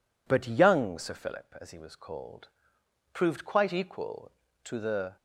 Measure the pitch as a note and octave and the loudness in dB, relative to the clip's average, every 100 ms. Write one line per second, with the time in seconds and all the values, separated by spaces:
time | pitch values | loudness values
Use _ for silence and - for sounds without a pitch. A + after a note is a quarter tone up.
0 | _ _ _ C3 A#2+ A#2 F#3+ E3+ G#2+ E2 | _ _ _ 0 2 6 8 8 2 -4
1 | - F2 - - - - F#2 E2 D#2 - | -10 -8 -8 -10 -14 -16 -16 -14 -16 -16
2 | - D2+ A#1+ - - _ _ _ _ _ | -12 -12 -12 -16 -20 _ _ _ _ _
3 | _ - F3 D3+ - G#3 G3+ F3 F#3 - | _ 0 0 0 0 2 2 0 -4 -8
4 | A1 - - _ _ _ - A#2+ G#2+ G#2 | -10 -10 -16 _ _ _ -10 -6 -2 -2
5 | F#2 G2 | -4 -8